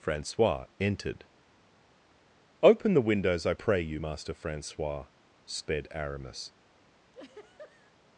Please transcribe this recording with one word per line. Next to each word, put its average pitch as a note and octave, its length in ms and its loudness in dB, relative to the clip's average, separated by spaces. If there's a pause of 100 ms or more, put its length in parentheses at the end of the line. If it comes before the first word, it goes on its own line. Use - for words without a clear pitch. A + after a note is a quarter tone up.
Francois D2+ 640 0 (140)
entered. G2 480 -2 (1400)
"Open G#3+ 300 8
the D3+ 80 6
windows, F#2+ 440 2
I F#2 80 2
pray F#2 300 0
you, D#2 180 -4
Master D#2 380 -8
Francois," D2+ 760 -8 (360)
sped - 460 -6
Aramis. C#2+ 640 -10 (1600)